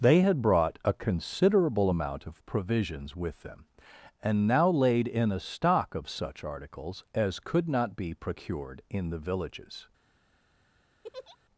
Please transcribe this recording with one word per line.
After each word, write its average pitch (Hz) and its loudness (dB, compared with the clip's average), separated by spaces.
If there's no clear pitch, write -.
They 143 8
had 185 2
brought 85 4
a 101 2
considerable 113 2
amount 76 -2
of - -16
provisions 90 -2
with 85 -6
them, - -16
and 104 2
now 147 4
laid 123 4
in 113 2
a 95 -2
stock - 0
of 76 -6
such - -8
articles 73 -10
as 104 0
could 170 -2
not 120 -2
be 85 -6
procured 71 -8
in 92 -4
the 82 -6
villages. 80 -8